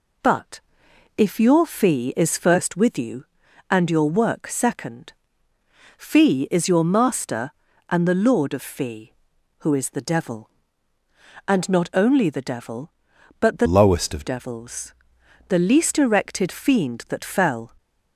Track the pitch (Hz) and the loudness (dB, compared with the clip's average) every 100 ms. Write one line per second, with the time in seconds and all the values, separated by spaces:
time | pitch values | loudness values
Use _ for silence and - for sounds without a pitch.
0 | _ _ 262 151 - - _ _ _ _ | _ _ 0 0 -6 -20 _ _ _ _
1 | _ - 208 - 226 302 330 - 196 135 | _ 0 0 4 4 4 2 0 0 0
2 | 123 - 160 - 180 175 - 175 233 - | -4 -2 -2 0 2 2 0 0 0 0
3 | 113 120 - _ _ _ _ 190 170 160 | -8 -12 -16 _ _ _ _ 0 2 2
4 | 151 170 220 - - - 240 - 131 117 | 2 0 -2 -4 -10 -2 -2 -2 -14 -16
5 | - _ _ _ _ _ _ _ - _ | -20 _ _ _ _ _ _ _ -20 _
6 | - 302 302 131 - 175 175 170 165 202 | 2 4 4 2 0 -2 2 2 2 2
7 | 254 - - 113 131 _ _ _ _ 175 | 0 -2 -6 -6 -6 _ _ _ _ 0
8 | 175 180 226 226 139 135 - - 127 110 | 2 2 2 2 0 -6 -10 -8 -8 -8
9 | 110 _ _ _ _ _ 160 143 127 143 | -18 _ _ _ _ _ -2 -2 -4 -10
10 | 120 165 - 110 110 _ _ _ _ _ | -4 -4 -4 -14 -16 _ _ _ _ _
11 | _ _ - - - 196 175 185 170 185 | _ _ -20 -12 -2 -2 0 -2 0 0
12 | 220 277 180 139 - 120 - 117 151 _ | 2 2 0 -4 -8 -10 -10 -12 -14 _
13 | _ _ _ _ 226 - 240 92 107 85 | _ _ _ _ -2 2 2 6 6 4
14 | - 76 - 123 - 117 117 - - _ | -2 -8 -8 -8 -8 -12 -14 -16 -16 _
15 | _ _ _ _ _ 180 180 277 - - | _ _ _ _ _ 0 4 2 2 0
16 | 269 202 - - 202 - - 254 135 117 | 2 2 -2 -6 -6 -2 0 0 -2 -8
17 | - - - - 175 117 113 _ _ _ | -10 -10 -6 0 0 0 -10 _ _ _
18 | _ | _